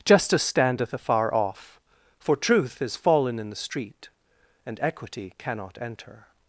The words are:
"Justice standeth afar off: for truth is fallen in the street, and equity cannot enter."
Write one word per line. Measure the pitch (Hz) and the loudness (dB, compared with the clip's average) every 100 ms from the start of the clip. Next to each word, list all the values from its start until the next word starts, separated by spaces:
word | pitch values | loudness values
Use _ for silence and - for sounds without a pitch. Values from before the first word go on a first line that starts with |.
"Justice | - 202 - 170 | 8 6 6 0
standeth | - - 127 123 120 | 0 2 2 2 -4
afar | 110 - 113 110 | -4 0 0 2
off: | 113 98 - - - _ _ _ _ | 0 -2 -6 -20 -20 _ _ _ _
for | - | 0
truth | 143 - 226 127 - | 0 4 2 2 -6
is | 120 | -8
fallen | - 180 156 127 117 | -2 2 4 2 -4
in | 107 | -8
the | |
street, | 104 - 147 104 - - _ _ _ _ _ | -10 -8 -8 -10 -14 -20 _ _ _ _ _
and | - 110 | -12 -4
equity | 151 - 110 - 95 - | -4 -4 -14 -12 -14 -10
cannot | 143 110 101 - | -8 -8 -10 -12
enter." | 117 113 - 110 _ _ | -12 -12 -18 -20 _ _